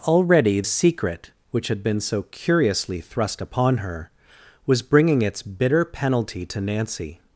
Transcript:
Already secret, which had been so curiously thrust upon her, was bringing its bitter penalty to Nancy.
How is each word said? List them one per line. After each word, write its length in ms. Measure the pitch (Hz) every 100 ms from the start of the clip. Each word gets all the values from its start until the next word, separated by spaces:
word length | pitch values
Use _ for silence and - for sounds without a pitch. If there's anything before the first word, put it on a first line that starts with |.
| -
Already 540 | 170 175 170 110 98
secret, 680 | 98 - 175 165 92 85 - _ _
which 180 | 117 -
had 160 | 101
been 160 | 107 104
so 220 | - 104
curiously 800 | - - - 170 120 95 - 90
thrust 400 | - - 104 -
upon 360 | - - 127 120
her, 320 | 98 82 85 _ _ - - _ -
was 160 | 127
bringing 400 | - 147 165 139
its 200 | 104 -
bitter 420 | 104 95 127 156
penalty 600 | 170 - 139 123 107 92 90
to 160 | 107
Nancy. 600 | 98 107 110 - 80 82 _